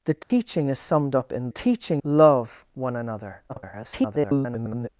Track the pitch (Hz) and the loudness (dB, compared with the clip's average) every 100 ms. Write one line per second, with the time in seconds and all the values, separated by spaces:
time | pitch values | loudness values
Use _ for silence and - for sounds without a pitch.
0 | - 151 - 247 - 175 143 135 - 156 | -2 -4 0 0 0 -2 0 0 2 2
1 | 143 131 - 123 123 - 247 240 - 151 | 2 -2 -2 -6 -4 -2 0 0 0 -2
2 | 147 147 156 135 117 - _ - 127 120 | 2 8 8 8 0 -12 _ -8 -6 -4
3 | 117 107 104 - _ - 95 - 233 - | -6 -8 -10 -16 _ -14 -14 -14 -12 -4
4 | 247 151 139 139 131 117 113 117 120 | -2 0 0 0 -2 -4 -6 -6 -8